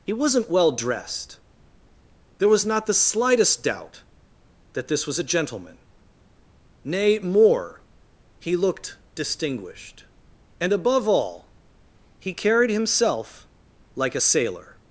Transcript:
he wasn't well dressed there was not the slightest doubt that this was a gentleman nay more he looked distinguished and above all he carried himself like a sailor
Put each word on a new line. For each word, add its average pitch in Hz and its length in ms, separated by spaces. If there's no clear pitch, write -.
he 196 80
wasn't 254 360
well 170 220
dressed 117 680
there 208 100
was 208 160
not 220 220
the 214 60
slightest 233 680
doubt 92 400
that 127 140
this 151 180
was 151 140
a 170 40
gentleman 123 560
nay 202 340
more 180 640
he 175 180
looked 180 400
distinguished 131 920
and 185 120
above 214 360
all 104 420
he 185 140
carried 226 380
himself 214 760
like 131 200
a 131 60
sailor 110 580